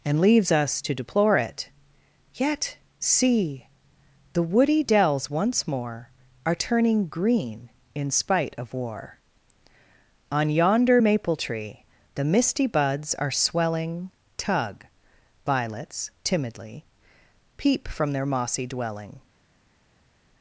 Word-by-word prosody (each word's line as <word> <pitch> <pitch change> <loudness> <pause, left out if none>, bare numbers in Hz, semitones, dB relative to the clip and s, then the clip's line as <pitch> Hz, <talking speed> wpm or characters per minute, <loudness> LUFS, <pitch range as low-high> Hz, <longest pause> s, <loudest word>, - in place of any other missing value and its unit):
And 145 +1 0
leaves 205 0 +6
us 150 -4 +2
to 145 - -3
deplore 200 - +2
it, - - -4 0.6
Yet 295 - -2 0.2
see! 205 - +2 0.7
the 170 -1 +1
woody 270 - +4
dells 170 - +3
once 185 +10 -1
more 120 -4 -6 0.4
Are 165 +1 +1
turning 225 0 +1
green, 165 - -2 0.3
in 140 -1 -4
spite 180 +2 +1
of 120 -1 -10
war. 120 -5 -8 1.1
On 150 +1 +1
yonder 220 +11 +5
maple 210 -7 +2
tree 110 -6 -7 0.3
The 140 - -3
misty 245 - +3
buds 150 - 0
are 145 0 -3
swelling; 165 +4 0 0.3
tug - - -3 0.6
Violets, 120 -6 -3
timidly. 125 - -4 0.7
Peep 280 -2 0
from 150 -2 -3
their 135 0 -2
mossy 130 -1 -2
dwelling. 110 -6 -8
155 Hz, 110 wpm, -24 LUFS, 130-210 Hz, 1.1 s, leaves